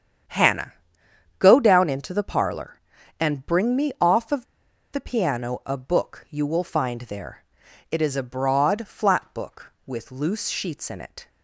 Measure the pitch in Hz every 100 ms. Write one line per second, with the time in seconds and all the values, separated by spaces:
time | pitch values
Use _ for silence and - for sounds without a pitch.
0 | _ _ _ 180 156 92 - _ _ _
1 | _ _ _ _ 185 269 226 185 175 135
2 | - 185 202 151 95 87 - - _ _
3 | - _ 160 143 - 175 226 254 294 -
4 | 170 208 - 277 _ _ _ _ _ 285
5 | - 233 170 120 123 127 - 135 131 175
6 | - - - 147 147 165 180 156 127 120
7 | 117 101 73 - _ _ _ - _ 151
8 | 156 135 127 131 135 139 147 208 214 -
9 | 208 185 - - 95 - - _ - 120
10 | - 131 151 220 - - 185 143 - 95
11 | - - - _